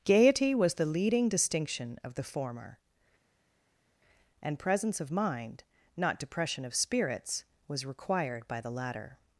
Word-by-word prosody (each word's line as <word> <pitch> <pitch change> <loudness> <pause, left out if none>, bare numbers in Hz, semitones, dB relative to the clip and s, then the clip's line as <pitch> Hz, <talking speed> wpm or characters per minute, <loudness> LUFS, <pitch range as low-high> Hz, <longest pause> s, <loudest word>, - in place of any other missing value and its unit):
Gaiety 265 +6 +8
was 175 -7 +4
the 165 - 0
leading 220 +9 +3
distinction 155 - +1
of 125 - -11
the 135 - -4
former, 125 -4 -8 1.6
and 150 0 -4
presence 200 +4 0
of 155 -3 -6
mind, 160 - -3 0.3
not - - 0
depression 160 -5 -3
of 125 0 -6
spirits, 245 0 0 0.2
was 140 -3 -4
required 135 -3 -3
by 115 0 -6
the 120 0 -8
latter. 125 0 -7
155 Hz, 135 wpm, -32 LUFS, 125-200 Hz, 1.6 s, Gaiety